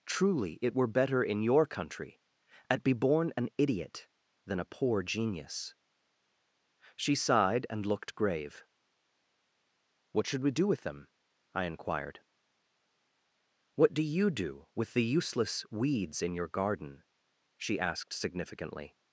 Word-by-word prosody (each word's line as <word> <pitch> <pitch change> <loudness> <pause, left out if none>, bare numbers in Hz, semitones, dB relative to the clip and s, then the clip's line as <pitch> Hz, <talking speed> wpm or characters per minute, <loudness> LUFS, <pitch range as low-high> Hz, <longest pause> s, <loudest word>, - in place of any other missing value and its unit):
Truly 190 -2 +1
it 125 0 0
were 130 -1 +4
better 130 +2 +3
in 105 0 -1
your 125 +8 +6
country - - -9 0.5
at - - +2
be 135 - +5
born 150 +7 +3
an 120 0 -1
idiot 135 - 0 0.4
than - - -3
a - - -4
poor 115 -8 0
genius." 90 -5 -4 1.2
She 145 - +2
sighed 120 -4 +4
and 105 -2 -5
looked 105 0 -3
grave. 80 -9 -2 1.5
"What 110 - +1
should 135 -2 -2
we 145 - +4
do 170 +9 +2
with 195 - +2
them?" 70 -1 -9 0.4
I 95 0 -1
inquired. 80 -2 -5 1.5
"What - - +7
do 155 +1 +1
you 175 +7 +2
do 70 - -5
with 115 -1 -3
the 120 - +4
useless 115 -3 0
weeds 110 - -1
in 85 0 -2
your 85 0 -3
garden," 90 -7 -3 0.5
she - - -2
asked - - -2
significantly. - - -6
115 Hz, 135 wpm, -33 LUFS, 95-140 Hz, 1.5 s, What